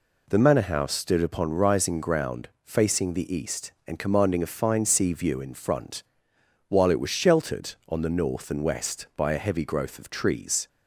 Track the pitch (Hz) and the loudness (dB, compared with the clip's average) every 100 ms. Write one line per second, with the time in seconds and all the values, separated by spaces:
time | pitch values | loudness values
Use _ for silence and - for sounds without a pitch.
0 | _ _ _ 101 143 139 101 76 71 - | _ _ _ 4 6 6 2 -2 -2 -4
1 | - 87 82 - 80 80 101 101 90 85 | 0 2 2 -2 -2 2 4 4 0 -2
2 | 85 80 65 60 60 _ _ - 107 - | -2 -2 -2 -6 -12 _ _ 0 2 0
3 | 92 87 - 87 - - - _ - 82 | -2 -4 -4 -6 -6 -10 -10 _ -12 -8
4 | 101 101 98 87 82 - 113 110 107 - | 0 2 4 2 -2 -2 0 2 2 2
5 | 92 82 87 65 67 62 - 69 50 - | 2 0 -2 -2 -8 -8 -4 -4 -4 -14
6 | _ _ _ _ _ _ _ 98 92 78 | _ _ _ _ _ _ _ 4 4 4
7 | 67 - 190 160 - - - - _ 82 | 0 2 4 4 2 -8 -8 -16 _ -4
8 | 80 87 73 64 - 71 78 71 - - | -2 0 0 -4 -6 -2 -2 -2 -6 -8
9 | - - 76 76 104 82 73 76 67 - | -12 -2 -2 0 -2 -4 -2 -4 -4 -10
10 | - - 104 64 - - - _ | -14 -2 0 -2 -4 -4 -4 _